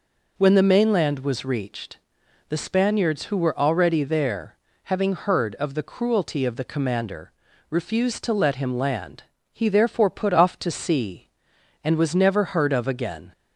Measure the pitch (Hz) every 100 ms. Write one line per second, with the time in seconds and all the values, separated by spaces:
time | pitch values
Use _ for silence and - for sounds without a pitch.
0 | _ _ _ _ 190 196 190 190 220 202
1 | 151 139 139 127 131 120 98 - - -
2 | _ _ _ _ _ 160 - 185 196 214
3 | 175 151 - 196 165 - 147 165 175 160
4 | 139 156 139 98 78 _ _ _ - 185
5 | 196 185 - 170 110 - 143 139 - -
6 | 240 226 - 147 127 117 131 147 135 120
7 | 110 82 85 _ _ _ _ 165 - 226
8 | 247 - - 208 151 131 131 123 139 113
9 | 82 - _ _ _ _ 220 196 226 -
10 | 202 - 208 175 180 - 175 - - 151
11 | 104 90 _ _ _ _ _ _ 151 160
12 | 160 175 190 196 190 175 143 131 120 123
13 | 113 80 90 _ _